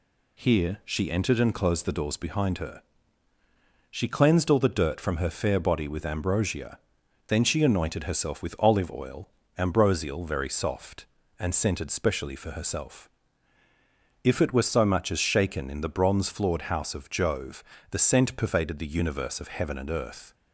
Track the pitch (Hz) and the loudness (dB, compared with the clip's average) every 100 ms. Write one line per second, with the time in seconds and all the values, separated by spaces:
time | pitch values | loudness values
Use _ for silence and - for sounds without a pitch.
0 | _ _ _ _ - 110 85 101 - - | _ _ _ _ 2 4 2 -4 -8 -4
1 | 92 87 95 117 120 - 92 85 - 80 | 0 0 2 4 2 2 2 2 -2 -2
2 | 73 - 82 107 98 92 76 - _ _ | -4 -4 -6 -2 -2 -2 -6 -12 _ _
3 | _ _ _ _ _ _ _ _ _ - | _ _ _ _ _ _ _ _ _ -6
4 | 120 - 143 165 151 139 127 120 82 - | -6 4 6 6 4 2 2 2 0 0
5 | - 85 87 - 107 98 90 80 73 78 | -4 -2 -2 -2 0 2 2 0 -2 -6
6 | 76 78 90 101 98 73 60 - _ _ | -4 -4 0 0 -2 -6 -12 -16 _ _
7 | _ _ - 107 117 160 151 98 80 - | _ _ 0 2 2 4 4 4 0 -4
8 | 82 80 80 76 85 - 110 104 85 65 | -6 -4 -4 -6 -8 2 4 4 0 -6
9 | 65 69 - _ _ - 92 110 101 90 | -10 -12 -16 _ _ -4 2 6 6 4
10 | 78 73 82 73 69 - 82 - - - | -2 -8 -4 -4 -4 -4 -6 -6 -14 -20
11 | - _ _ _ 90 - 107 90 76 - | -20 _ _ _ -4 0 0 -2 -6 -2
12 | 107 - 71 65 80 - 82 80 64 - | -2 -2 -8 -10 -10 -8 -6 -8 -10 -18
13 | - _ _ _ _ _ _ _ _ _ | -20 _ _ _ _ _ _ _ _ _
14 | _ _ 127 123 160 123 - 123 107 92 | _ _ 2 4 4 4 4 4 4 2
15 | - 85 - 110 98 90 67 71 78 92 | 0 -2 0 2 2 -2 -6 -6 -4 2
16 | 92 101 92 - 98 82 - 82 - 76 | 4 4 -2 -2 -2 -2 -2 -4 -4 -10
17 | - - 87 67 65 - - - _ - | -10 -2 0 -2 -8 -16 -20 -20 _ -2
18 | - 131 131 - 107 90 80 76 78 82 | 2 4 2 0 0 0 -2 -6 -4 0
19 | 85 67 64 - - - 78 67 71 80 | 0 -2 -6 -8 -12 -6 -6 -4 -4 -4
20 | 62 - - _ _ | -6 -14 -20 _ _